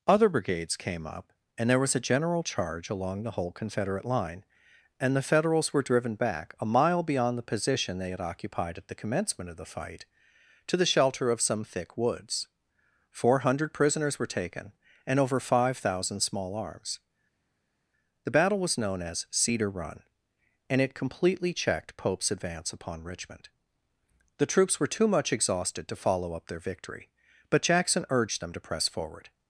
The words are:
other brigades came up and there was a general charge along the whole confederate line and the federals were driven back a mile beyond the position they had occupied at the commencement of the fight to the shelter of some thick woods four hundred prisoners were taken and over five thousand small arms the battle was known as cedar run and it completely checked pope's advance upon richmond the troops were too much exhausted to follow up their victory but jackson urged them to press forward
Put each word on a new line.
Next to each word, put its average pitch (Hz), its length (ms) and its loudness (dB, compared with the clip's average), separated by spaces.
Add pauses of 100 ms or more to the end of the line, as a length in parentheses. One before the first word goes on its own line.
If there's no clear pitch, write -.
other 208 220 8
brigades 92 460 0
came 85 300 -6
up 87 260 -12 (260)
and 117 120 2
there 127 100 6
was 131 160 2
a 123 100 0
general 165 380 0
charge 85 460 -4
along 95 340 -4
the 117 80 -6
whole 87 200 -4
confederate 98 540 -4
line 95 380 -2 (560)
and 135 160 2
the 135 60 2
federals 160 520 2
were 143 100 2
driven 120 320 2
back 95 440 -4
a 120 60 -2
mile 151 380 4
beyond 123 340 0
the 117 60 -8
position 117 540 -2
they 92 120 -4
had 92 120 -6
occupied 87 560 -6
at 92 100 -16
the - 80 -12
commencement 110 540 -4
of 82 80 -14
the 87 80 -12
fight - 400 -12 (600)
to 180 100 0
the 180 80 4
shelter 135 440 4
of 117 120 2
some 110 220 0
thick - 340 -10
woods 110 500 -2 (640)
four 127 280 4
hundred 139 340 0
prisoners 147 440 0
were 120 100 -2
taken - 460 -6 (340)
and 135 120 4
over 131 200 2
five 123 380 2
thousand 95 440 -2
small 95 340 -4
arms - 440 -8 (1200)
the 123 60 -4
battle 190 300 4
was 180 180 0
known 95 240 -2
as 85 280 -6
cedar 110 400 0
run 82 340 -10 (680)
and 131 100 4
it 135 140 0
completely 180 600 0
checked - 420 -2
pope's - 360 -2
advance 85 400 -6
upon 82 320 -10
richmond - 460 -14 (880)
the 147 80 4
troops - 340 4
were 147 80 2
too 220 200 2
much 175 240 2
exhausted 92 560 -2
to 107 80 -6
follow 90 380 0
up 82 140 -10
their 85 120 -8
victory - 500 -10 (400)
but 151 120 4
jackson 175 480 2
urged 120 300 2
them 85 120 -8
to 87 80 -8
press - 280 -4
forward 82 420 -8 (200)